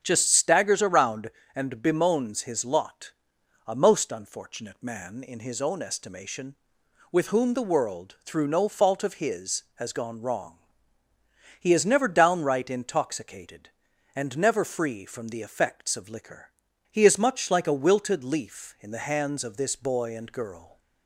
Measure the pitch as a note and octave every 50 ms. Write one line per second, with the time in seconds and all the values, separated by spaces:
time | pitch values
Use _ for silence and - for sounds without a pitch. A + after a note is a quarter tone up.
0 | _ - F3+ - - - - - - - E3 F#3 G3+ G3+ G3+ F#3 G#3 G3 F3 D#3+
1 | C3+ A#2 A2 A2 G#2 A2+ _ _ _ _ _ C#3 C3+ C3 B2+ A2+ A2 D#3+ D#3 D#3
2 | E3 F3+ E3+ D3 B2+ G#2+ G#2 - - B2 A#2 - - A#2+ C#3+ D#3 A#2 - _ _
3 | - - _ _ _ _ _ _ _ _ _ _ _ - A2+ B2+ D#3+ G#3+ G#3+ -
4 | - - B2 A2 G2+ - - A2 F#2 - - - A2+ G2+ G2 _ - B2 A2+ G2+
5 | F2+ F2 G#2 B2 C3+ C3 B2 A2+ G#2+ C3 A#2+ A#2 C3+ D3+ G3 F3 A#2 F#2+ - -
6 | - G#2+ F#2 F#2 G2 - - - C3 C3+ C#3 _ _ _ _ _ _ _ _ _
7 | _ _ - F3+ E3 - F#3+ A3+ B3+ B3 A#3+ C4+ A#3+ F#3+ E3+ D3 B2 G#2 F#2 F2
8 | F#2 G2 - _ _ - - D#3+ D3 C#3+ D#3 F3 G3+ G#3 - - G#3 F#3+ F#3+ F#3
9 | - F#3+ - - D#3+ C3 F#2+ F2 F#2+ F#2+ - - _ _ _ - B2 A#2 - C#3
10 | A#2+ A#2 A#2 A2+ A2+ B2+ A#2+ G#2 F2 E2 E2 _ _ _ _ _ _ _ _ _
11 | _ _ _ _ _ _ _ _ _ - - _ - F3+ F3 D#3+ C3+ G3 B3+ C#4+
12 | C4+ A3+ E3 F3+ E3 E3+ F3+ F3 D3+ C#3 C3 B2+ B2+ - C3 B2 A#2+ - - D#3
13 | C#3 - - - A2 - - G2 F2 - E2 D#2 _ - _ _ _ _ _ _
14 | _ _ _ C#3 C#3 C#3 A#2+ D3+ F#3 A3+ G#3+ G#3+ E3+ - - - E3+ C#3+ A#2 G2+
15 | F#2 - - A#2+ A2+ A2+ A2 A#2 G#2 G2+ - - E3 B2 - _ _ - - A#2
16 | F#2+ G2+ A2 A2 - - D#2 - - _ _ _ _ _ _ _ _ _ _ G#3+
17 | G#3+ G3 - F#3+ G#3+ B3+ C4 - - - F#3+ F3+ E3+ D#3+ D3 C3+ C3 F3 G3+ G#3
18 | - - G3+ D3 B2 B2+ D#3 D#3 A2+ - - - - - - _ - G#2 A2+ A2+
19 | - C#3 D3 D3 D3 C#3+ D3 C3+ B2+ A#2 G#2 A#2+ C#3 B2+ - - A#2+ C3+ B2+ B2
20 | A#2+ A#2 A2+ A2+ A2+ A2+ - C3 A#2 G2+ F2+ E2 E2+ E2+ - _ _ _ _ _
21 | _